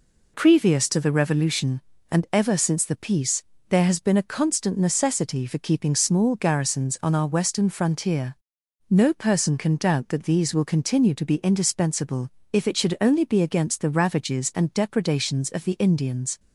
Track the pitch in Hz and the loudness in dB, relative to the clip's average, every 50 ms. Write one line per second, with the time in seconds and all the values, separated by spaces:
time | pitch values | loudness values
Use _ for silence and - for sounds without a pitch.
0 | _ _ _ _ _ _ _ - - 320 339 311 - 190 151 139 - - - 165 | _ _ _ _ _ _ _ 4 6 6 6 8 6 4 2 2 0 0 -2 0
1 | 143 151 143 151 147 151 156 147 156 160 - - - 131 131 131 _ - - - | 0 2 2 2 2 2 2 2 2 0 0 -2 -2 -2 -4 -4 _ -16 -20 -20
2 | _ _ - 170 170 _ - 208 208 240 208 160 - - 160 160 - - 151 _ | _ _ 0 0 0 _ 0 0 0 0 0 0 0 0 0 -2 -2 -4 -6 _
3 | - - 208 156 131 - - - _ _ - - _ _ 190 180 175 180 185 170 | -2 -2 -2 -2 0 -2 -4 -6 _ _ -20 -20 _ _ 2 2 4 2 0 0
4 | _ 202 190 202 196 _ - - 302 320 302 - - 202 190 196 180 180 - - | _ 2 2 2 0 _ -4 -2 -2 -2 -2 -2 -4 -4 0 0 0 0 0 0
5 | 277 269 262 - 165 - - 131 127 127 - 151 - - 165 - - 147 147 - | 0 -2 0 -2 -4 -4 -4 -6 -4 -4 -6 -8 -2 -2 -2 0 0 -2 0 0
6 | - - 175 180 214 247 254 214 - 170 151 143 139 - - 139 135 131 - - | 0 0 2 2 2 0 0 0 0 0 0 0 -2 -4 -4 -4 -4 -4 -4 -4
7 | - 160 160 156 151 147 147 170 185 - - - 202 190 - - 175 160 160 - | -2 -2 0 0 0 0 -2 -2 -2 -2 -2 -2 -2 -2 0 -2 -2 -2 -2 -2
8 | - 190 165 143 131 127 139 _ _ _ _ _ _ _ _ _ _ _ 196 185 | -2 -2 -2 -2 -4 -6 -10 _ _ _ _ _ _ _ _ _ _ _ 4 4
9 | 226 294 330 _ - 220 202 180 - 175 147 135 - 160 156 156 - 190 165 135 | 4 4 2 _ 0 0 0 2 0 -2 -2 0 0 0 0 2 2 0 0 0
10 | 120 _ - 147 - - 160 175 175 - - 156 151 - - 156 - - 247 277 | 0 _ -6 -4 0 0 0 0 0 0 0 -2 0 0 0 -2 0 0 2 2
11 | 262 202 143 - 156 - 147 151 - 185 196 185 185 - - - 180 160 156 - | 2 2 2 -2 -2 -2 -2 0 2 0 0 2 0 -2 0 0 -2 -2 -2 -4
12 | 151 143 135 127 123 127 - - - _ - 208 - 214 185 - - 170 175 - | -6 -4 -4 -6 -6 -8 -12 -20 -12 _ -4 -2 -2 -2 -4 -2 -2 -2 -2 0
13 | 208 240 285 330 320 _ 220 196 170 160 - 175 156 151 - - - 156 147 165 | 2 2 2 2 0 _ 2 0 0 2 0 -2 -2 -2 -4 -4 -4 -2 0 0
14 | 175 185 - 156 - - 135 131 131 - _ 175 170 156 _ 202 214 - - 226 | 0 0 0 -4 -4 -2 -4 -4 -4 -4 _ -2 -2 0 _ -2 -4 -2 -2 -4
15 | 180 - 151 139 - - 143 135 135 - - 170 - 185 185 _ 208 190 170 147 | -2 0 -2 -2 -2 -2 -4 -4 -4 -4 -6 -6 -6 -6 -2 _ 2 2 2 2
16 | 135 131 127 123 127 - - _ _ _ | 0 -4 -4 -4 -6 -8 -8 _ _ _